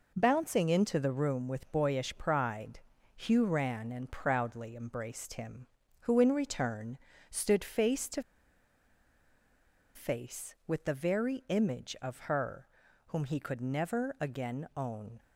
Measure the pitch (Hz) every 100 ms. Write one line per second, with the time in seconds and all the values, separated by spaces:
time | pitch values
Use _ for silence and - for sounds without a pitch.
0 | _ - 233 294 330 240 165 175 208 160
1 | 135 127 147 131 127 131 - 160 147 135
2 | 127 - - 151 120 107 110 - - _
3 | _ - - 233 220 156 131 113 113 123
4 | 127 - 147 127 120 117 113 117 117 123
5 | 113 - - - 110 110 127 _ _ _
6 | - 240 247 285 277 - 123 107 113 127
7 | - - - - - 202 - - 220 269
8 | - - - _ _ _ _ _ _ _
9 | _ _ _ _ _ _ _ _ _ -
10 | - 120 123 - - - - 160 - 135
11 | 170 202 240 269 - 190 208 120 - -
12 | 131 - - 147 117 104 - _ _ _
13 | _ 160 135 147 - 123 127 139 170 233
14 | 254 - 147 123 123 123 165 147 131 107
15 | 104 113 _